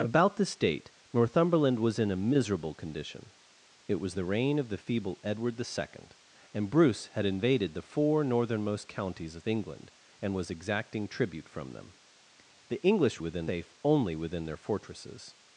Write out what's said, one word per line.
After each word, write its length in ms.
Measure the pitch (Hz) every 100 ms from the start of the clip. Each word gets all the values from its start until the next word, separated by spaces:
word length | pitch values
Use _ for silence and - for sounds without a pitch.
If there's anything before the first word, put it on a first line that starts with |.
About 360 | 117 143 190 -
this 180 | 190
date 340 | - 104 71 - - -
Northumberland 680 | 120 117 165 170 170 139 120
was 200 | 113 110
in 100 | 104
a 60 |
miserable 580 | 92 107 143 104 92 78
condition; 600 | 73 82 78 71 - - - _ _ _ _ -
it 120 | 95
was 160 | 92
the 100 | 92
reign 320 | 90 104 135 147
of 120 | 123
the 80 | 98
feeble 420 | - 117 101 87
Edward 340 | 104 107 120 117
the 60 |
Second., 520 | 120 - 76 - - - _ - -
and 200 | 104 101
Bruce 380 | 143 156 104 -
had 100 | -
invaded 520 | 101 95 117 135 92
the 80 | 82
four 400 | - - 151 151
northernmost 640 | 143 120 117 110 104 104 -
counties 480 | - 95 87 82
of 100 | 82
England, 460 | 113 110 82 69 - - - -
and 140 | 104
was 160 | 95 85
exacting 580 | 82 92 104 - 110 101
tribute 400 | - 117 82 -
from 260 | - 67
them. 260 | 55 50 - - _ - - - - _
The 120 | 120
English 400 | 180 214 127 -
within 280 | 82 85
safe 300 | 80 87 - -
only 320 | 143 151 101 80
within 280 | 82 85
their 120 | 78 78
fortresses. 760 | - 101 - 90 - - - - -